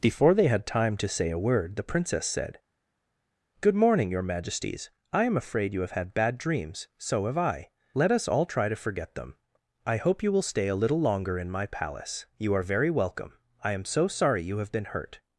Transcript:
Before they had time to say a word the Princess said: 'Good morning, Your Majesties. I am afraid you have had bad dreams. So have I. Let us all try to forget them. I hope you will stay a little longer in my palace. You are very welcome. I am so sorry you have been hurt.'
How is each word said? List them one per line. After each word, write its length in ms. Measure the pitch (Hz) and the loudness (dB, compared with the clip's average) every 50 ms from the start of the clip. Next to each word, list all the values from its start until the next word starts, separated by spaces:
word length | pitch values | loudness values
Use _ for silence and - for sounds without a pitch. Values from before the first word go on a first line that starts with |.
Before 320 | - 117 - - 139 160 190 | 4 2 4 6 6 6 8
they 140 | 214 196 | 6 6
had 180 | 131 117 101 - | 4 4 2 0
time 320 | - - 113 113 110 104 | 0 0 2 2 2 0
to 100 | 101 - | 0 -2
say 220 | 98 - - 90 82 | -4 -2 0 0 0
a 100 | 82 85 | 0 0
word 360 | 95 120 127 107 82 87 104 | 0 2 2 2 0 -2 -6
the 80 | - - | -8 -6
Princess 420 | - - 170 175 - - 80 - | -2 -2 -2 0 0 -2 -2 -2
said: 320 | - - 69 65 - - - _ _ _ _ _ _ _ _ _ _ _ _ _ _ _ _ _ _ _ _ | -2 -4 -4 -6 -6 -10 -18 _ _ _ _ _ _ _ _ _ _ _ _ _ _ _ _ _ _ _ _
'Good 140 | - 202 196 | 4 4 6
morning, 340 | 202 220 233 226 180 110 90 | 6 6 6 6 4 2 2
Your 140 | 92 90 92 | 0 -2 0
Majesties. 680 | 92 87 87 87 92 - - - - - - - - _ _ _ _ | -2 -2 -4 -4 -6 -6 -4 -4 -6 -6 -8 -12 -16 _ _ _ _
I 120 | - 185 226 | 0 0 2
am 140 | 247 214 | 2 0
afraid 340 | 143 - - - 113 101 98 | 0 -2 -2 -2 -2 -2 0
you 100 | 101 92 | 0 -2
have 100 | 90 90 | -4 -2
had 240 | - 95 90 90 - | -2 -6 -6 -2 0
bad 200 | 110 110 117 123 | 0 0 0 0
dreams. 520 | 123 - 165 165 123 80 78 98 - - _ _ | -2 -4 -2 -2 -2 -4 -6 -10 -12 -16 _ _
So 300 | _ - - 135 107 98 | _ -6 -2 -2 0 0
have 100 | 110 135 | 0 -2
I. 320 | 170 175 147 85 69 - _ _ _ _ _ _ | 0 -2 -2 -2 -4 -10 _ _ _ _ _ _
Let 160 | 127 151 185 | 2 2 4
us 180 | 240 233 - | 2 2 2
all 160 | - 78 135 175 | 0 0 0 0
try 240 | - - 127 104 | 0 0 -2 0
to 80 | 107 110 | 0 -2
forget 380 | - - 113 98 87 80 - _ | -2 -4 -4 -4 -4 -8 -8 _
them. 220 | - 62 64 - _ _ _ _ _ _ _ _ _ _ | -12 -12 -12 -16 _ _ _ _ _ _ _ _ _ _
I 120 | 120 113 | -2 -2
hope 260 | 107 - 175 190 - - | 0 0 0 0 0 0
you 80 | 208 | 0
will 100 | 196 196 | 2 0
stay 240 | 185 - - - 98 | 0 0 -2 0 0
a 100 | 98 98 | 2 2
little 240 | 95 - 113 147 165 | 2 2 2 2 2
longer 380 | 156 117 101 98 95 92 90 | 2 2 0 0 -2 -2 -2
in 120 | 90 90 87 | -2 -4 -4
my 180 | 92 95 101 | -4 -4 -6
palace. 580 | - - - 87 76 71 - - - - - - _ _ _ | -6 -4 -6 -6 -6 -6 -10 -10 -10 -12 -12 -14 _ _ _
You 140 | 107 104 98 | 0 2 2
are 100 | 95 90 | 2 2
very 260 | 92 98 104 139 170 | 0 0 2 2 2
welcome. 440 | 165 131 95 90 - - - - - _ _ _ _ _ | 2 0 0 0 -2 -8 -12 -12 -14 _ _ _ _ _
I 100 | - 107 | -4 -4
am 140 | 101 95 95 | -4 -4 -4
so 220 | - - 151 170 | -2 0 0 0
sorry 340 | 196 - - 180 143 123 92 | 0 0 0 2 2 2 0
you 160 | 82 90 101 | -2 -2 -2
have 140 | 104 104 101 | -4 -4 -2
been 140 | - 110 104 | -4 -4 -4
hurt.' 340 | - - 85 - - - - _ _ _ | -4 -8 -8 -8 -8 -16 -20 _ _ _